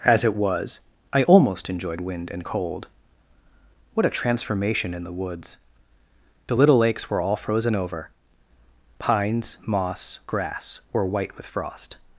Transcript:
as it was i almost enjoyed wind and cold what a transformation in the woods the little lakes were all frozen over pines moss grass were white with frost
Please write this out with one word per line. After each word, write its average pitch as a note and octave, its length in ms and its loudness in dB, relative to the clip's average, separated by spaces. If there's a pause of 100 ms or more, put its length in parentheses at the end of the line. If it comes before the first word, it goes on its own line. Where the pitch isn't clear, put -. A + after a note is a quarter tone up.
as A#2 200 4
it G#2+ 120 0
was F#2+ 440 -2 (340)
i C3+ 100 4
almost C3 480 6
enjoyed F2+ 320 -4
wind F2 300 -6
and F2 140 -8
cold F2 460 -6 (1040)
what A3 100 2
a C#3+ 60 4
transformation G#2+ 800 -2
in F2 120 -8
the F2 80 -10
woods F2+ 440 -6 (920)
the A#2+ 80 0
little C3+ 240 6
lakes A2+ 300 0
were G2 120 0
all G2 160 0
frozen A2 400 0
over F2+ 340 -6 (880)
pines A2+ 680 0
moss F#2+ 600 -4
grass - 540 -6 (100)
were G#2 160 0
white G2 300 -4
with - 100 -16
frost - 520 -8 (200)